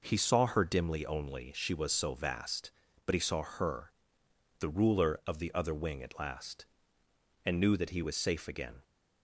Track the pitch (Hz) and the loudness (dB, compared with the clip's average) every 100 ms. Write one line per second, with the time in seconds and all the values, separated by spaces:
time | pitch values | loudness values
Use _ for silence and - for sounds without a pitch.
0 | - 101 - 120 123 - 85 92 85 78 | 0 0 4 4 6 4 4 2 2 -2
1 | 71 76 69 65 62 - - 80 76 - | -2 -4 -4 -8 -8 -8 -4 -2 0 0
2 | 78 62 73 60 - - - _ _ _ | -2 -2 -4 -4 -6 -8 -10 _ _ _
3 | - 90 - 82 73 - 87 62 - _ | -2 0 0 -2 -4 -2 -2 -2 -10 _
4 | _ _ _ _ _ _ 80 82 110 101 | _ _ _ _ _ _ -2 4 4 6
5 | 82 78 - 80 85 90 82 76 80 69 | 4 2 -6 -4 -2 -2 -2 -2 -4 -6
6 | 64 - 73 64 - - - _ _ _ | -10 -6 -6 -6 -12 -14 -18 _ _ _
7 | _ _ _ _ 92 87 101 101 82 90 | _ _ _ _ 0 4 4 4 2 -2
8 | 80 - - 85 - 65 62 60 _ _ | -2 -2 0 -2 -4 -8 -10 -12 _ _
9 | _ _ | _ _